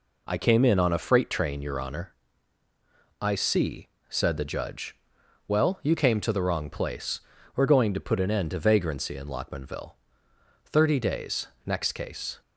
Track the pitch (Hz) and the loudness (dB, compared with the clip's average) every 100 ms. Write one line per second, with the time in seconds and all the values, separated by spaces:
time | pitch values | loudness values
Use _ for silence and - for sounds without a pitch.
0 | _ _ - 90 - 113 127 95 90 85 | _ _ -6 -2 4 6 6 4 4 0
1 | - 123 - - 78 71 71 67 67 82 | 4 2 2 -2 -2 -2 -4 -4 -4 -8
2 | 85 _ _ _ _ _ _ _ _ _ | -10 _ _ _ _ _ _ _ _ _
3 | _ _ 104 101 - 190 98 57 - _ | _ _ -2 -2 0 0 0 -4 -16 _
4 | _ - 90 78 71 73 57 50 - _ | _ -2 -2 0 -4 -4 -6 -10 -14 _
5 | _ _ _ _ - 104 143 190 143 160 | _ _ _ _ -2 0 0 0 -2 2
6 | 131 110 110 98 90 82 73 - 80 62 | 2 2 0 0 0 0 -4 -4 -4 -4
7 | - - _ - - - 135 139 110 95 | -10 -12 _ -20 -8 -2 4 6 4 -2
8 | - 101 92 107 82 87 104 110 85 71 | -2 0 2 0 0 0 4 4 2 -4
9 | - 67 69 65 65 71 65 - - _ | -6 -8 -6 -8 -6 -10 -8 -10 -10 _
10 | _ _ _ _ _ _ _ 156 156 143 | _ _ _ _ _ _ _ 2 4 2
11 | 107 62 50 - - _ - 95 - - | 0 -2 -6 -8 -10 _ -6 -4 -4 -6
12 | - - - - _ | -10 -8 -12 -14 _